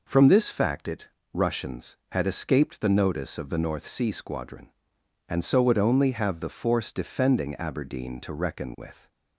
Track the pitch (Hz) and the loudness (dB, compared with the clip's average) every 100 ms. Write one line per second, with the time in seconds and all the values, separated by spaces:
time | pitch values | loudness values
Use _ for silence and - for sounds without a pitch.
0 | _ 139 139 202 - - 92 71 - 80 | _ 6 8 8 4 -2 -2 -2 -6 -8
1 | - _ _ 87 92 - 71 62 - - | -12 _ _ 0 0 0 -8 -8 -12 -20
2 | _ 92 90 - - 135 156 - 104 101 | _ -2 -2 -2 2 2 2 0 2 2
3 | 95 76 67 - 71 82 82 78 - - | 2 -2 -6 -8 -4 -2 -2 -4 -8 -4
4 | 120 - - 71 62 - 62 _ _ _ | -4 -4 -8 -10 -8 -14 -18 _ _ _
5 | _ _ _ 85 - 131 123 107 107 131 | _ _ _ -4 0 2 4 2 2 2
6 | 139 110 104 82 80 - 117 120 - - | 2 0 -4 -2 -8 -4 -2 0 -2 -8
7 | 87 - 131 120 71 71 82 71 67 65 | -6 0 2 2 -2 -6 -6 -6 -8 -8
8 | 64 64 - 76 85 - 64 52 57 - | -8 -8 -8 -4 -4 -4 -10 -10 -14 -18
9 | _ _ _ | _ _ _